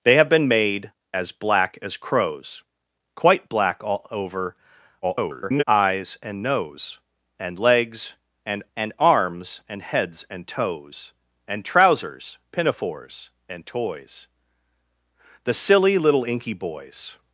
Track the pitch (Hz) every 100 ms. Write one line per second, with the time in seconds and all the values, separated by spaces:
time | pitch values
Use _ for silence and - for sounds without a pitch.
0 | 120 135 151 160 139 113 107 101 101 _
1 | _ 92 90 - 107 101 92 - 101 -
2 | - 131 90 73 - - _ _ _ _
3 | _ - 165 190 _ 110 98 87 107 101
4 | - 107 95 95 90 _ _ _ _ _
5 | 92 92 92 65 98 139 139 107 98 95
6 | 92 - 110 101 117 135 78 73 - -
7 | _ _ _ _ 92 90 117 120 117 113
8 | - _ _ _ 107 101 - - 107 -
9 | 156 131 92 87 90 - _ 101 - 139
10 | 90 82 - 95 85 - 110 80 71 -
11 | - _ _ _ - 104 - 175 185 156
12 | 80 65 - - _ - 165 - 95 73
13 | 64 - - _ _ 87 - 123 113 76
14 | - - - _ _ _ _ _ _ _
15 | _ _ _ _ - 117 - 196 190 196
16 | 156 143 120 120 117 95 90 76 67 -
17 | - - _